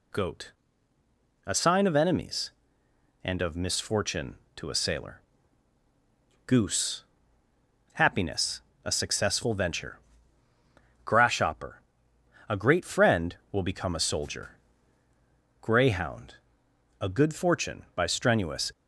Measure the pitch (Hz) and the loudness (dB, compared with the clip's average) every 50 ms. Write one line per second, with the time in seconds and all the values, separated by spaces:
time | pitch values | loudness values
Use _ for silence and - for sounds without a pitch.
0 | _ _ - 104 95 82 - _ - - _ _ _ _ _ _ _ _ _ _ | _ _ -4 -4 -4 -4 -6 _ -18 -20 _ _ _ _ _ _ _ _ _ _
1 | _ _ _ _ _ _ _ _ _ 98 95 - - 165 180 196 202 196 151 143 | _ _ _ _ _ _ _ _ _ -4 -4 2 2 4 4 4 2 2 4 2
2 | 156 185 160 90 - 92 - - - - _ _ _ _ _ _ _ _ _ _ | 2 4 2 0 -2 -6 -8 -8 -8 -8 _ _ _ _ _ _ _ _ _ _
3 | _ _ _ _ - 92 92 87 90 85 80 87 90 90 - - - - 110 107 | _ _ _ _ -6 -4 -2 -2 -2 -4 -2 -4 -4 -2 -4 -4 -4 -2 -2 -2
4 | 98 - - 85 69 58 - - _ _ _ - - 73 65 - - - 82 67 | -2 -2 -4 -6 -6 -8 -12 -16 _ _ _ -12 -10 -6 -4 -4 -2 -2 -4 -4
5 | 50 - - - _ _ _ _ _ _ _ _ _ _ _ _ _ _ _ _ | -6 -12 -18 -20 _ _ _ _ _ _ _ _ _ _ _ _ _ _ _ _
6 | _ _ _ _ _ _ _ _ _ - 127 123 101 87 - - - - - - | _ _ _ _ _ _ _ _ _ 2 4 4 4 2 -2 -4 -4 -4 -6 -10
7 | _ _ _ _ _ _ _ _ _ _ _ _ _ _ _ _ _ _ _ - | _ _ _ _ _ _ _ _ _ _ _ _ _ _ _ _ _ _ _ 2
8 | 160 147 - 113 90 73 58 - - - - - _ _ _ _ _ 90 - - | 2 4 4 0 -4 -2 -2 -4 -4 -4 -6 -12 _ _ _ _ _ -6 -4 -4
9 | 110 - - - 107 101 - - - 123 110 98 95 85 80 - - 58 50 - | -2 -4 -2 -2 0 0 -2 -2 -2 -2 -2 0 -2 -2 -2 -6 -10 -12 -16 -20
10 | _ _ _ _ _ _ _ _ _ _ _ _ _ _ _ - _ _ _ _ | _ _ _ _ _ _ _ _ _ _ _ _ _ _ _ -20 _ _ _ _
11 | _ - 110 113 120 117 - - 95 80 78 - 73 64 - - _ _ _ _ | _ 2 4 6 6 4 4 0 0 0 0 -6 -12 -14 -14 -18 _ _ _ _
12 | _ _ _ _ _ _ _ - - - 110 95 90 127 160 180 - - - - | _ _ _ _ _ _ _ -20 -6 -6 -4 0 4 2 2 2 0 -4 2 4
13 | 202 196 117 87 82 87 - _ _ _ - 101 90 95 95 - - 95 85 80 | 6 6 6 4 2 -4 -6 _ _ _ -4 -2 -2 -2 -4 -4 -4 -4 -2 -2
14 | - - - 78 71 65 - 62 50 - - _ _ _ _ _ _ _ _ _ | -2 -2 -2 -4 -4 -6 -8 -12 -14 -16 -20 _ _ _ _ _ _ _ _ _
15 | _ _ _ _ _ _ _ _ _ _ _ _ - - 113 120 131 131 101 90 | _ _ _ _ _ _ _ _ _ _ _ _ 0 4 4 6 6 6 4 2
16 | 85 69 60 58 62 - - - _ _ _ _ _ _ _ _ _ _ _ _ | -4 -6 -8 -12 -16 -20 -20 -20 _ _ _ _ _ _ _ _ _ _ _ _
17 | 101 98 92 123 147 156 151 - - 175 170 - - - 58 - - _ _ - | -6 -4 2 2 2 2 2 -2 0 0 0 0 -2 -8 -8 -12 -18 _ _ -2
18 | 87 85 - - - 127 117 110 92 78 69 - - - - _ _ | -2 -2 -2 0 2 2 4 4 0 -2 -4 -6 -6 -8 -8 _ _